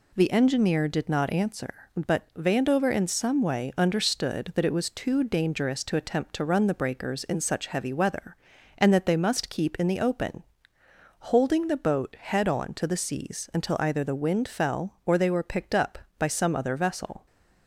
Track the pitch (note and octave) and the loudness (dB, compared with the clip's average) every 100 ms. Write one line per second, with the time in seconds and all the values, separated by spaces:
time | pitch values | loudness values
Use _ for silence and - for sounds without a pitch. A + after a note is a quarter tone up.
0 | _ - F3+ G#3+ C4 C4 G#3 D#3+ D3+ D#3 | _ 2 4 6 4 4 4 2 2 0
1 | D3+ D3+ C#3 E3 G#3+ - B2+ - - - | 0 0 0 0 -2 -4 -12 -12 -10 -8
2 | D#3 E3 _ - E3 A3 C4+ C#4 C4 G#3 | 0 -2 _ -2 2 2 4 2 2 2
3 | F3+ - A#3 C#4+ F#3 B2 C3 D#3+ F3+ G#3+ | 0 0 0 2 2 0 -4 2 2 2
4 | - - D3+ - - F3 E3 E3+ - - | -2 -2 -2 -4 -4 0 2 0 -4 -6
5 | - C4+ B3+ E3 D#3+ D#3 C#3 C3+ - D#3+ | -2 0 2 0 0 -2 -4 -4 -4 -4
6 | - D#3+ - - D3+ F#3 G#3 F3+ C3 B2+ | -2 -6 -6 -6 0 2 2 0 -2 -4
7 | C3 C3+ - E3 - D3 - C#3 B2+ C3+ | -6 -6 -4 -4 -2 -4 -4 -6 -4 -2
8 | F#3+ - - - _ - - - G3+ F#3+ | -2 -2 -14 -20 _ -20 -20 2 6 6
9 | F#3 E3 F#3 B3+ - - D#3 - F3 F#3+ | 4 2 2 -2 -4 -2 -2 0 -2 2
10 | B3 B3 B2+ - - _ _ _ _ - | -2 -2 -6 -8 -20 _ _ _ _ -20
11 | - _ - A#3+ C4 D#4+ E4 D4+ D#3+ C#3+ | -20 _ 2 4 4 2 0 -2 0 0
12 | B2+ - - G3 G3+ C3+ - - D#3+ - | -2 -10 -4 0 0 -2 -4 -6 -4 -4
13 | - D3 - - - E3+ - E3+ D#3 D3 | -4 -8 -8 -12 -6 -4 -2 0 0 0
14 | D3 C#3 D3+ G3 B3+ - D3+ B2+ F3+ _ | -2 -2 0 -2 -2 -2 -2 -2 -6 _
15 | - F3 F3+ F3+ - F#3+ - G#3 - - | 0 2 4 0 -2 -6 0 0 0 -6
16 | - _ D#3 - F3 C#3 B2+ C3+ F3+ - | -20 _ -2 0 0 0 -4 -2 -4 -4
17 | - - _ _ _ _ | -12 -12 _ _ _ _